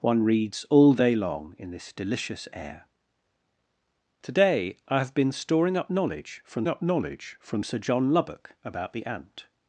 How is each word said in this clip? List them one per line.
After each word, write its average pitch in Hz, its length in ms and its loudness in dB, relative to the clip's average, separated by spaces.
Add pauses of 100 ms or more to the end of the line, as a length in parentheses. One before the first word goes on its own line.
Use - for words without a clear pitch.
One 117 220 2
reads 110 480 0
all 143 240 10
day 120 200 2
long 82 440 -6
in 90 100 -12
this 87 240 -14
delicious 101 640 -8
air. 76 340 -14 (1400)
Today 131 640 0
I 135 120 2
have 131 140 -2
been 135 200 2
storing 170 440 0
up - 140 -4
knowledge - 540 -4
from 123 240 -4
up 165 140 -4
knowledge 143 580 -4
from 104 260 -6
Sir 120 140 -6
John 131 340 0
Lubbock - 420 -2 (100)
about 92 280 -8
the 113 120 -8
ant. - 420 -12 (220)